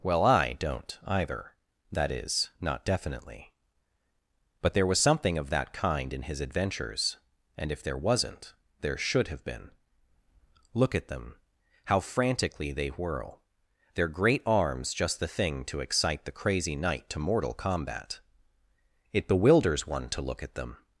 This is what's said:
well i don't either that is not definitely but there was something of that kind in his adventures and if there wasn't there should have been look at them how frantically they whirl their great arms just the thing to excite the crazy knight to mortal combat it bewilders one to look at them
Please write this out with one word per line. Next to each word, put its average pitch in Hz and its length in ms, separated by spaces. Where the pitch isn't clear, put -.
well 87 200
i 95 300
don't - 520
either 90 480
that 76 200
is - 380
not 76 260
definitely - 680
but 87 120
there 95 140
was 92 120
something 101 380
of 71 140
that 69 220
kind 71 380
in 67 120
his 69 180
adventures 67 760
and 76 160
if 73 120
there 67 140
wasn't 82 560
there 71 160
should - 300
have - 160
been 55 260
look 123 220
at 85 120
them 60 280
how 98 140
frantically 110 720
they 69 180
whirl 67 520
their 85 140
great 95 380
arms 78 480
just - 260
the 82 80
thing 73 380
to 73 160
excite 76 420
the 73 80
crazy 85 460
knight 78 320
to - 100
mortal 78 340
combat - 680
it 101 160
bewilders 98 580
one 67 260
to - 100
look 64 200
at 69 140
them 60 220